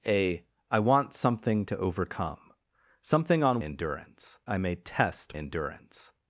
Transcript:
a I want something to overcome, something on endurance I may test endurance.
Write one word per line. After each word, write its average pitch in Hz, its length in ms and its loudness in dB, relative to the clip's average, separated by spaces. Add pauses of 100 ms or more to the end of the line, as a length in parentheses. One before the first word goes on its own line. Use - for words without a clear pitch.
a 95 380 2 (260)
I 113 100 2
want 131 340 4
something 110 540 0
to 98 100 -4
overcome, 90 720 -4 (500)
something 160 420 2
on 123 200 4
endurance 76 840 -8
I 104 120 -2
may 90 180 0
test - 600 -2
endurance. 76 760 -8 (160)